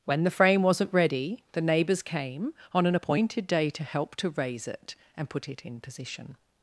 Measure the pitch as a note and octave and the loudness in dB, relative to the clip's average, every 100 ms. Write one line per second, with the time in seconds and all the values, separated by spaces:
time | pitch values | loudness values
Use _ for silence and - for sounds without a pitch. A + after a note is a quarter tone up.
0 | - C#3+ F3 - F#3+ G3 F#3 F3 G3 F#3 | 0 2 2 6 6 6 4 4 2 4
1 | E3 C3+ C#3+ A#3 _ F3 D#3+ D#3+ E3 F#3 | 2 0 -4 -8 _ -2 2 2 2 0
2 | - D#3+ C3+ C3+ B3 - - F3+ F3 F3 | -2 -6 -6 -8 -10 -10 -2 2 2 2
3 | - G3 A3 - F#3 E3+ D#3 - C#3+ D3 | 0 0 0 -2 0 2 0 -2 -4 -2
4 | D3 - F#3 D3 B2+ A#2+ A#2+ G2+ - - | -4 -4 -4 -2 -4 -4 -8 -10 -12 -18
5 | _ - C#3+ C#3+ - C3+ - A#2+ C3 - | _ -10 -6 -6 -8 -12 -12 -14 -14 -14
6 | - - - C3+ _ _ | -12 -12 -14 -18 _ _